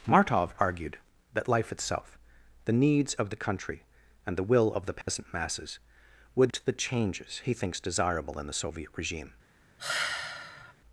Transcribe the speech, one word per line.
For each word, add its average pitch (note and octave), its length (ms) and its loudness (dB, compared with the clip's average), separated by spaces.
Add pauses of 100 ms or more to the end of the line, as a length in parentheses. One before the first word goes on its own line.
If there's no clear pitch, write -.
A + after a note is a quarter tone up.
Martov A2+ 420 6 (100)
argued F2 380 0 (360)
that - 140 -2
life A#2 240 2
itself, - 460 -6 (480)
the A2+ 60 2
needs C#3+ 440 4
of G#2 140 -2
the G2+ 60 -8
country - 480 -4 (420)
and F2+ 100 -2
the F#2 80 0
will A2+ 300 6
of F#2+ 140 -2
the F#2+ 60 -4
peasant - 380 -8
masses, E2 480 -6 (540)
would B2+ 200 6
to - 140 -10
the B2+ 80 2
changes - 720 -2
he B2 80 0
thinks F#2 260 -4
desirable E2 600 -2
in D2 80 -8
the D2 60 -8
Soviet D#2 440 -6
regime. D#2+ 360 -8 (1600)